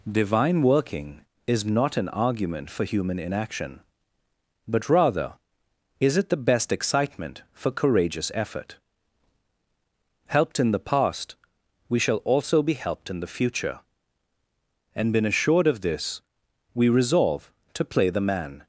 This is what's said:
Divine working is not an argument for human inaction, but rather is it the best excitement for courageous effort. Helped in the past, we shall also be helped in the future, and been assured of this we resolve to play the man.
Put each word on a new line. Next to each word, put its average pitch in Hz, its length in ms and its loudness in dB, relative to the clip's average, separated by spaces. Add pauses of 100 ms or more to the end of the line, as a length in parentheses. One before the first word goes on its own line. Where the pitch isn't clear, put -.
Divine 110 540 2
working 78 580 0 (240)
is 117 180 0
not 110 320 0
an 95 140 -2
argument 98 640 -4
for - 140 -4
human 92 360 -2
inaction, 87 640 -6 (840)
but 113 220 -2
rather 120 460 2 (640)
is 139 160 2
it 196 140 0
the 147 80 2
best 123 340 2
excitement 98 680 -2 (100)
for - 180 -4
courageous 98 640 0
effort. - 440 -8 (1500)
Helped 156 300 0
in 120 140 2
the 98 80 0
past, - 560 -2 (540)
we 120 100 2
shall 113 180 0
also 139 440 2
be 147 140 -2
helped - 340 -6
in 90 100 -6
the 87 80 -6
future, - 540 -4 (1120)
and 113 160 0
been 107 140 2
assured 156 420 2
of 117 140 0
this 82 400 -4 (520)
we 120 140 4
resolve 120 640 2 (220)
to - 100 -4
play 95 260 2
the 101 120 0
man. 85 360 -2 (100)